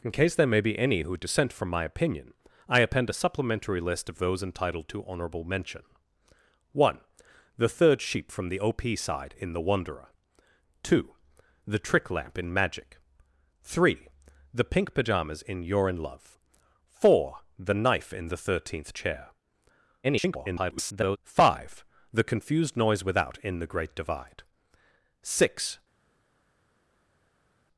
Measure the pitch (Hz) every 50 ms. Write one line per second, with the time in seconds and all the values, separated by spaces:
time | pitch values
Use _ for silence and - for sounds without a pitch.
0 | - 120 - - 147 170 - - 156 127 110 107 101 110 104 - 120 139 117 85
1 | 76 82 92 87 - 90 - - 143 123 - - - 90 87 85 82 80 _ -
2 | 170 165 101 71 64 - - _ _ - _ _ _ - 123 123 117 - - 131
3 | 123 113 - - - 175 - - 135 117 110 101 - - 98 87 85 87 87 -
4 | - - 82 - 92 90 95 90 98 92 - - 92 87 82 82 78 - - 101
5 | - - 92 85 87 85 82 85 82 85 95 95 87 - - - - _ _ _
6 | _ _ _ _ _ _ - _ _ _ _ _ _ _ - 139 143 110 73 -
7 | _ _ _ - - - - - _ _ _ - 120 113 - - 175 160 139 120
8 | - - - 123 - - - - 92 87 92 95 101 110 110 - - 120 107 -
9 | - - 82 69 69 67 - - - 87 82 85 82 92 101 95 85 78 71 -
10 | 67 - _ _ _ _ _ _ _ _ _ _ _ _ _ _ - - - 120
11 | - - - _ _ _ _ - _ _ _ _ _ - 104 107 - - - 170
12 | - - 90 82 - - _ - 87 85 90 98 98 90 - - - _ - -
13 | _ _ _ _ _ _ _ _ _ _ _ _ _ - - 165 180 156 87 -
14 | - - _ _ - - _ _ - - - 117 117 - - 180 202 - _ 151
15 | 123 110 104 90 78 76 78 78 - - 95 90 85 85 98 101 95 95 90 85
16 | 78 69 67 - _ - _ _ _ _ _ _ _ _ _ _ _ _ _ _
17 | - 208 165 92 71 67 69 - - _ _ - 95 101 98 104 113 127 113 -
18 | - - - 95 85 82 87 - - - 92 85 - - - 78 73 - - -
19 | - 90 76 69 - - _ _ _ _ _ _ _ _ _ _ _ _ _ _
20 | - 131 143 110 - 190 - 131 - 98 92 90 92 87 - - - - 101 95
21 | 110 95 101 - _ - - - 170 127 - - - - - - - _ _ _
22 | _ _ - 110 113 - 123 107 - - 151 160 165 143 - - 113 110 107 95
23 | 92 95 90 98 80 64 65 - - 101 92 85 85 80 - 87 80 - _ -
24 | 80 - 80 67 65 - _ - - _ _ _ _ _ _ _ _ _ _ _
25 | _ _ _ _ _ - - - 180 - - - - - - - _ _ _ _
26 | _ _ _ _ _ _ _ _ _ _ _ _ _ _ _ _ _ _ _ _
27 | _ _ _ _ _ _ _ _ _ _ _ _ _ _ _